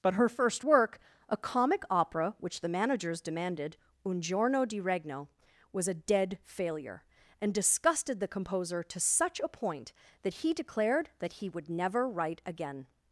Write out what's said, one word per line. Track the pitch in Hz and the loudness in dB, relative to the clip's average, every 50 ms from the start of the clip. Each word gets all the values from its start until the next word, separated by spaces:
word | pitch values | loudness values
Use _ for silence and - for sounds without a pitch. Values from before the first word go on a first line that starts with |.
But | - - 196 | 2 2 4
her | 196 240 226 | 4 2 2
first | 233 - 254 233 - - - | 4 2 2 2 2 0 4
work, | 294 302 262 226 - - - - - _ _ _ | 6 8 8 6 4 0 -18 -20 -20 _ _ _
a | - 220 | -4 -4
comic | - - - - 247 247 277 381 392 - - | -2 -2 0 2 2 4 4 2 0 0 2
opera | 190 180 165 - - 165 160 190 220 | 2 2 2 2 0 -2 -2 -2 -2
which | _ - 175 - - | _ -8 -8 -6 -4
the | - | -4
managers | 170 170 185 214 262 277 208 175 170 165 170 | -2 0 0 0 0 0 0 -2 -4 -4 -4
demanded, | _ 170 160 165 175 180 175 147 143 160 160 _ _ _ _ _ _ | _ -6 -4 -2 -2 -4 -4 -4 -6 -8 -8 _ _ _ _ _ _
"Un | 196 185 180 | -4 -4 -2
Giorno | 165 165 185 202 226 247 269 269 262 | -2 -2 0 2 2 2 2 2 0
di | 220 220 208 | 0 -2 -4
Regno," | 180 185 185 180 160 156 135 139 147 - _ _ _ _ _ _ _ _ | -2 -2 -2 -2 -2 -6 -8 -8 -10 -14 _ _ _ _ _ _ _ _
was | - 196 170 | -4 -2 -2
a | 190 180 | -2 -2
dead | 160 - - 208 196 190 185 196 - _ | -4 2 2 4 4 4 2 -2 -10 _
failure, | - - - 185 170 160 156 135 113 90 - _ _ _ _ _ _ _ _ | -14 -6 -4 -2 -2 -2 -4 -8 -10 -14 -14 _ _ _ _ _ _ _ _
and | 214 214 190 | -2 0 0
disgusted | 208 185 - - - - 330 330 - - - 247 190 | 2 2 2 2 4 4 2 2 2 -2 -4 -2 -2
the | 196 | -4
composer | - - 202 190 - 196 185 180 170 175 175 170 | -4 -4 -6 -4 -2 -2 -2 -2 -2 -4 -6 -6
to | _ - 175 | _ -6 -2
such | - - - - 330 359 - - | 0 2 2 2 2 0 0 -4
a | 523 | -6
point | 330 - - 240 196 156 135 117 - _ _ - - _ _ | -6 -4 -4 -4 -4 -4 -4 -10 -16 _ _ -20 -20 _ _
that | - 196 - | -6 -6 -4
he | - - 320 330 | -2 -2 -2 0
declared | 339 294 - - 220 214 220 262 311 320 - _ _ | -2 -4 -6 -2 0 2 2 2 0 -2 -4 _ _
that | - 175 - | -8 -8 -6
he | - 208 190 | -6 -8 -8
would | 160 170 151 170 | -8 -8 -8 -6
never | 170 170 180 185 190 240 254 | -4 -2 -2 0 0 0 0
write | 262 208 170 165 156 165 - _ | 0 0 -2 -2 -2 -2 -6 _
again. | - 170 160 165 143 139 135 135 _ _ _ _ _ | -10 -8 -6 -8 -8 -8 -10 -12 _ _ _ _ _